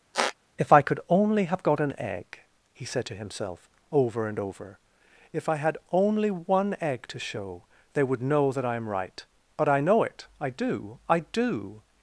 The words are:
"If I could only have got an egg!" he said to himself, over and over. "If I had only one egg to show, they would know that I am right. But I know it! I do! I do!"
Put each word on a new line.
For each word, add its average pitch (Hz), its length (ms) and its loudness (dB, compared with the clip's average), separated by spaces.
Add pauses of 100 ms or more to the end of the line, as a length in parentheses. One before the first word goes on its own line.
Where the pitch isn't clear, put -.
(580)
"If 151 140 4
I 151 80 12
could - 200 -2 (100)
only 208 340 4
have 175 180 -4
got 151 180 2
an 143 200 0
egg!" 95 380 -8 (340)
he - 140 -14
said 117 220 -6
to 101 100 -10
himself, 98 440 -10 (300)
over 117 380 2
and 107 100 -6
over. 98 400 -8 (540)
"If 160 160 -4
I 160 80 0
had 151 220 0 (120)
only 208 400 2
one 190 500 0
egg 143 280 -4
to - 100 -12
show, 98 460 -10 (300)
they 147 100 2
would 127 180 0
know 139 300 2
that 127 140 -2
I 120 100 -2
am 113 120 -6
right. 95 380 -6 (300)
But 151 120 0
I 139 120 4
know 180 240 4
it! - 220 -6 (140)
I 139 100 -4
do! 120 500 -6 (100)
I 170 120 4 (100)
do!" 110 500 -4 (220)